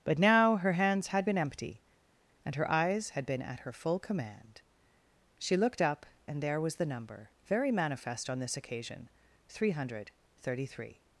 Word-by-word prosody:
But 155 - +1
now 225 +3 +9
her 195 -2 +2
hands 195 +1 +3
had 195 0 +1
been 205 -2 +1
empty, 150 -6 -4 0.6
and 140 - -6
her 155 +1 0
eyes 180 +7 +2
had 140 -2 -5
been 130 -1 -2
at 130 -1 -9
her 125 - -9
full 165 +9 -2
command. 115 - -7 0.8
She 185 -1 +2
looked 230 -2 +2
up, 150 -3 +1 0.2
and 150 -1 -6
there 150 +1 -1
was 160 -1 -1
the 175 - -1
number, 110 -6 -9
very 255 +8 +1
manifest 135 - -2
on 130 0 -3
this 125 -1 -3
occasion, 120 -4 -9 0.4
three 215 -1 0
hundred 125 - -7 0.3
thirty 130 +1 -5
three. - - -13
150 Hz, 175 wpm, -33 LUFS, 130-195 Hz, 0.8 s, now